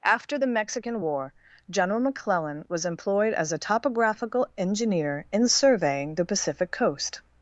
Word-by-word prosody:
After 290 0 +2
the 270 -1 +1
Mexican 230 0 -2
War 140 -5 -4 0.3
General 195 +3 +1
McClellan 180 - -2
was 175 0 -3
employed 200 +5 0
as 165 0 -1
a 160 - -2
topographical 230 - +1
engineer 185 -7 -1
in 230 +5 +4
surveying 155 - +4
the 175 +1 0
Pacific 180 -2 -1
coast. 145 - -1
200 Hz, 140 wpm, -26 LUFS, 160-230 Hz, 0.3 s, in